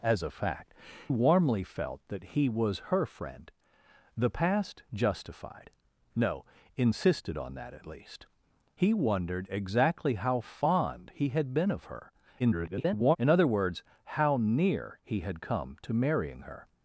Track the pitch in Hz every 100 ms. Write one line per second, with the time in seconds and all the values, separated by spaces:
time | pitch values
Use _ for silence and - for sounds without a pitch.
0 | 117 104 78 - 98 - - - - -
1 | - 123 127 180 160 104 90 - 67 67
2 | - 101 90 143 139 110 110 95 - 190
3 | 170 - 71 67 - _ _ _ _ -
4 | _ - 117 - 170 208 190 - - 104
5 | 110 - - - - - - _ _ _
6 | _ 117 110 71 - - _ - 120 -
7 | 185 170 - 76 65 - - - 80 73
8 | - - - _ _ _ _ _ 190 220
9 | 123 98 87 90 95 98 95 110 143 -
10 | 147 107 123 127 - - 156 180 107 117
11 | 117 - 139 139 135 131 196 107 - 60
12 | - _ _ - 123 87 82 98 - 107
13 | 123 160 127 175 156 104 92 87 _ _
14 | - - 151 139 107 123 190 107 57 -
15 | - 107 87 82 - 104 65 104 - 113
16 | 135 151 76 64 - - - _